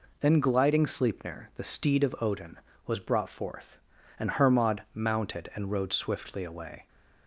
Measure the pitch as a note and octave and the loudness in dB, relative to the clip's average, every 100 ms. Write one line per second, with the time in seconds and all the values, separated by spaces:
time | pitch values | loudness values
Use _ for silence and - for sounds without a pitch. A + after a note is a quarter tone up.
0 | - _ D3 D#3+ C3+ B2 C#3+ D3+ D3+ - | -20 _ 4 4 4 4 4 4 2 2
1 | B2 - F2+ D#2 - - - - D3 C#3 | 0 0 -10 -12 -14 -6 -2 0 2 2
2 | C3+ - A2 G2 E2+ F2+ _ _ - G#2 | 0 0 -2 -2 -8 -18 _ _ -6 -6
3 | - A2+ - - G2+ - - - _ _ | 0 -2 -2 -8 -8 -8 -18 -20 _ _
4 | - - G#2+ - C3+ B2+ A2+ G#2+ - A2 | -20 -6 -6 2 4 6 4 -2 -6 -4
5 | A2 A2 G#2+ E2+ - - G2 G2+ F#2+ - | -2 -2 -2 -6 -8 -6 -2 -2 0 -2
6 | - G2+ - G2+ E2+ E2 D#2+ - - _ | -2 -4 -4 -8 -8 -8 -10 -12 -18 _
7 | _ _ | _ _